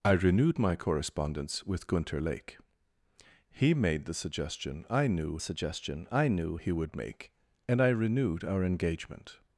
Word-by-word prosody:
I 100 -1 +7
renewed 95 - +5
my 95 -9 +3
correspondence 75 -2 -2
with 95 -3 -4
Gunter 85 -4 -1
Lake. - - -5 0.9
He 155 +6 +4
made 80 - +1
the 80 - -6
suggestion 70 +1 -5
I 140 +5 +3
knew 80 - -1
suggestion 75 +4 -5
I 145 +4 +4
knew 85 - 0
he 85 - -3
would 80 -2 -3
make, - - -10 0.3
and 125 +1 +4
I 125 - +7
renewed 115 -5 +1
our 95 -1 0
engagement." 85 -3 -3
90 Hz, 150 wpm, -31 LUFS, 80-120 Hz, 0.9 s, I